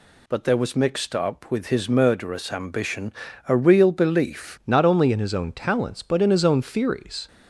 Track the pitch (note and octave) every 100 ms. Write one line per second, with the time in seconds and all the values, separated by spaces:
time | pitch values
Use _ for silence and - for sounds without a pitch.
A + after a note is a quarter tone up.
0 | _ _ _ A2+ - B2 A#2+ C3 C3+ C3
1 | - F2+ F2 G#2+ - A#2 - B2 G2 B2
2 | B2+ G#2+ F#2 F2+ - F#2+ F#2 G#2+ G#2 -
3 | G2+ - - - - B2+ D3 G3 F#3+ F3+
4 | E3 E3 D3 - - - - B2+ E3+ F3+
5 | C#3 G#2+ G#2 G2 E2 - - A#3 C#2+ -
6 | - E3+ G3+ F#3 E3+ C#3 - - B3+ -
7 | - - - _